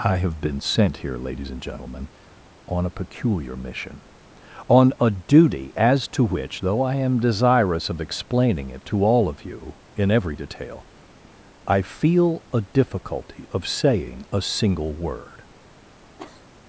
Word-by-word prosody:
"I 95 -2 +2
have 85 -4 -3
been 70 -2 -4
sent - - +2
here, 65 -3 -7
ladies 65 +2 -8
and 65 - -11
gentlemen, 65 +2 -11 0.6
on 90 0 -1
a 90 - -7
peculiar 90 - -4
mission, 65 0 -10 0.7
on 130 +1 +8
a 120 - +4
duty 100 - +4
as 120 +3 +3
to 130 - +4
which, 110 - -4
though 100 +6 0
I 130 0 0
am 130 -3 0
desirous 115 -6 +3
of 85 - -6
explaining 80 - -1
it 65 0 -15
to 100 -2 0
all 115 -2 +4
of 70 - -9
you - - -14
in 100 -1 0
every 90 -10 +1
detail, - - -12 0.8
I 100 0 +3
feel 165 - +1
a 120 - +1
difficulty 115 +5 -3
of - - -4
saying 60 +1 0
a 100 - 0
single 85 -8 -1
word." 85 0 -9
95 Hz, 145 wpm, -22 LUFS, 75-125 Hz, 0.8 s, on